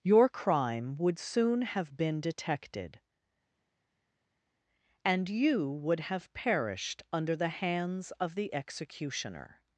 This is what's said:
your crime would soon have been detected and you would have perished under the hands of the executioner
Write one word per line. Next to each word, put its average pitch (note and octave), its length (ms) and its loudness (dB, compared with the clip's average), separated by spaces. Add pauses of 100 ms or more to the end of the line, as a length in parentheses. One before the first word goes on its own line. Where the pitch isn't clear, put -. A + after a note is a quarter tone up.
your A3 260 8
crime B2+ 640 0
would E3+ 240 2
soon A#3 420 2
have F#3 340 -4
been D#3 260 0
detected D3 800 -6 (2000)
and F#3 240 2
you A3+ 400 2
would D3+ 300 0
have F3+ 340 -6
perished B2 680 -2 (120)
under D#3+ 200 0
the E3 140 0
hands F3 720 -4
of E3+ 140 -2
the G3+ 200 -4
executioner C3 1080 -8 (160)